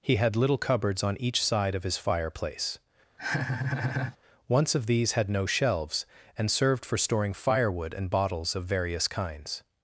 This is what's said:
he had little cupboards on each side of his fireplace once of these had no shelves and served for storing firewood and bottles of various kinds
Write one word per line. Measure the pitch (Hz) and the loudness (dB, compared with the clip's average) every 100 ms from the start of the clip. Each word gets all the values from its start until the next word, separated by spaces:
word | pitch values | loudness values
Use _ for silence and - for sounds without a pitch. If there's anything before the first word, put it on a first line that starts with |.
he | - | 2
had | 107 120 | 4 4
little | 110 135 135 | 4 4 2
cupboards | - 123 104 92 | 2 2 2 2
on | 101 98 | 0 0
each | 123 - | -2 0
side | - 110 98 | 0 2 2
of | 95 | 0
his | 92 - | -2 -2
fireplace | - 85 82 - 78 - - - _ _ _ _ - 139 127 120 135 135 131 135 127 - _ _ - | 0 0 -2 -4 -6 -4 -6 -8 _ _ _ _ -4 -4 -2 -2 -2 -2 -2 -2 -6 -8 _ _ 0
once | 127 156 | 2 4
of | 151 113 | 0 2
these | 120 117 | 2 2
had | - 101 | 0 0
no | 101 | 0
shelves | 95 - 135 87 78 - - - - - | 0 0 0 0 -2 -6 -8 -20 -16 -4
and | 107 | -2
served | - 135 127 - | 2 2 2 -2
for | 117 | -2
storing | - 113 104 | 0 0 0
firewood | 92 - 135 113 87 80 | 0 2 2 2 0 -4
and | - 95 | -4 0
bottles | 98 98 85 85 95 | 0 0 -2 -4 -4
of | |
various | 90 98 87 87 - | -2 -2 0 -2 -2
kinds | - 90 73 73 - _ _ | -2 -4 -6 -12 -12 _ _